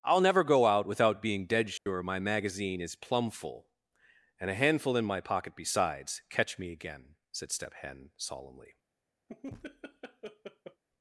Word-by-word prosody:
"I'll 185 - +5
never 190 0 +6
go 145 -6 +6
out 100 0 +4
without 110 +1 +3
being 100 -4 -2
dead 115 +2 +2
sure 95 -1 -5
my 95 +1 -3
magazine 100 -2 -2
is 85 0 -7
plumb 120 -2 -1
full; - - -12 0.7
and 90 - -4
a 95 - -2
handful 140 -1 +3
in 115 - +1
my 100 -3 -2
pocket - - -4
besides, - - -2
catch - - -1
me 90 -2 -9
again," 75 -2 -14
said - - -8
Step - - -4
Hen, 65 +1 -14
solemnly. 65 0 -10
100 Hz, 145 wpm, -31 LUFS, 90-115 Hz, 0.7 s, never